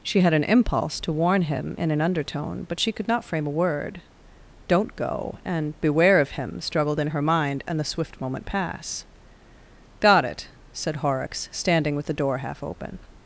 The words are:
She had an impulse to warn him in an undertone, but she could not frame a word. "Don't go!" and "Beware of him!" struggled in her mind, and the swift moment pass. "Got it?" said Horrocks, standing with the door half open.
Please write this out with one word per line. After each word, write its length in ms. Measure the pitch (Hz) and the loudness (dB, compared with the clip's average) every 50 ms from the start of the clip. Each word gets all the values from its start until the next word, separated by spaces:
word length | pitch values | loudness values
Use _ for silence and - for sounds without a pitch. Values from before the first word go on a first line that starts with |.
| _ | _
She 180 | - - 202 | 2 2 4
had 120 | 180 175 156 | 6 6 6
an 100 | 151 147 | 4 4
impulse 560 | - 214 247 226 - - 120 95 151 - - | 4 4 4 4 4 2 0 -2 -2 -4 -4
to 120 | - - 156 | -4 -2 0
warn 300 | 151 165 175 190 196 175 | 0 2 2 2 2 2
him 320 | 147 147 - - 117 - | 0 -2 -4 -4 -6 -4
in 140 | - - 160 | -2 0 0
an 100 | 151 151 | 2 2
undertone, 640 | 156 175 185 165 143 - - 143 151 170 175 190 175 | 2 2 0 -2 -4 -4 -6 -6 -6 -6 -6 -8 -6
but 120 | - 170 - | -8 -4 -2
she 120 | - 226 | -2 -2
could 160 | 214 - 202 | -2 -4 -2
not 160 | - 233 240 - | -2 -2 -2 -2
frame 220 | - - 160 147 | -4 -4 -2 -2
a 60 | 147 | -2
word. 500 | 143 160 180 180 147 147 - - - 170 - - - - - - - - - - - - - | 0 0 0 0 0 -2 -4 -8 -10 -12 -18 -20 -20 -20 -20 -20 -20 -20 -20 -20 -20 -18 0
"Don't 280 | - 180 180 220 - - | 2 2 2 2 0 -4
go!" 420 | - - - - - - - - - - | -6 -4 -4 -2 -4 -4 -6 -10 -8 -6
and 340 | - 180 160 151 151 151 - | -4 -2 -2 -2 -4 -4 0
"Beware 380 | - 151 143 160 170 190 196 170 | 0 2 4 6 6 8 8 6
of 120 | 139 - | 4 2
him!" 280 | - - 131 - - - | -2 -6 -6 -6 -6 -8
struggled 380 | - - - 165 147 151 151 151 | -8 -2 0 0 0 0 0 0
in 80 | 147 151 | -2 -2
her 120 | 147 147 | 0 0
mind, 420 | 143 156 165 165 147 139 139 135 - | 2 2 2 2 2 0 -2 -4 -4
and 120 | - 170 156 | -4 -2 -2
the 40 | 147 | -2
swift 360 | - - - 165 - - - | -2 -4 -4 -6 -6 -6 -8
moment 260 | 135 131 131 - - | -6 -6 -6 -6 -6
pass. 600 | - - 196 180 165 - - - - - - - - - - - - - - - - - - - - - - - - - - | -4 -4 -2 -2 -4 -6 -8 -10 -10 -10 -10 -12 -16 -20 -20 -20 -20 -20 -20 -20 -20 -20 -20 -20 -20 -20 -20 -20 -20 -6 4
"Got 260 | - 208 202 170 131 | 6 6 6 6 4
it?" 220 | 120 73 - - - - - - - - | 0 -6 -8 -14 -16 -20 -20 -20 -16 -12
said 240 | - - 165 151 | -6 -6 -4 -4
Horrocks, 520 | 143 143 143 135 131 131 - - - - - | 0 0 0 0 0 -4 -6 -8 -10 -10 -8
standing 440 | - - - 190 170 160 147 151 147 | -8 -4 0 2 2 4 2 2 -2
with 100 | 143 147 | -2 -2
the 60 | - 156 | -4 -2
door 260 | - 147 139 131 131 | 0 0 0 0 -2
half 240 | 131 120 135 - 143 | -4 -8 -8 -8 -8
open. 360 | 143 - - - - - - - - - - - | -10 -8 -8 -10 -12 -12 -14 -16 -20 -20 -20 -20